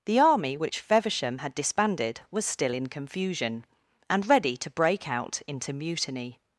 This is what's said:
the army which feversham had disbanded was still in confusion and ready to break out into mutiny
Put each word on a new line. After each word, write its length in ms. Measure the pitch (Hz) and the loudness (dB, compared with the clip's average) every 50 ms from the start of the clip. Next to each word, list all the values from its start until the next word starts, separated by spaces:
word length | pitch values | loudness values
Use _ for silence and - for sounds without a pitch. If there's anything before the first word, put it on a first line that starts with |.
| _ | _
the 140 | - 214 247 | 2 4 6
army 380 | 294 320 311 226 - 131 139 | 8 6 6 4 2 -2 -2
which 240 | 147 160 - - - | -2 -4 -4 -4 -8
feversham 600 | - - 214 226 214 214 - - 143 123 123 | 0 2 2 2 4 2 -4 -2 -2 -4 -4
had 160 | 135 - 143 - | -4 -6 -6 -6
disbanded 680 | - 139 - - - 208 214 190 147 117 113 117 - - _ | -4 -4 -2 0 2 2 2 2 0 -2 -4 -4 -8 -14 _
was 160 | - 214 208 | -6 -4 -4
still 300 | - - - 147 127 123 | -4 -2 -2 -2 -2 0
in 140 | 127 131 | -2 -4
confusion 760 | 131 - 151 139 135 - 185 190 190 175 - 123 113 113 117 120 _ _ _ _ _ _ _ _ _ | -6 -6 -10 -10 -8 -4 -4 -2 -2 -2 -2 -2 -4 -4 -6 -10 _ _ _ _ _ _ _ _ _
and 180 | 180 196 190 | 0 0 4
ready 300 | 214 285 262 165 135 123 | 6 4 6 6 2 -2
to 120 | - - 156 | -2 -8 -8
break 380 | _ - 165 160 196 202 - | _ 2 2 2 2 0 -2
out 340 | - 127 120 - - - - - | -4 -4 -2 -2 -4 -8 -10 -8
into 260 | - 143 127 - - 139 | -8 -8 -8 -6 -6 -6
mutiny 640 | 139 151 165 170 160 - - 131 127 123 123 120 _ _ _ _ | -6 -6 -6 -4 -4 -4 -6 -6 -8 -8 -10 -12 _ _ _ _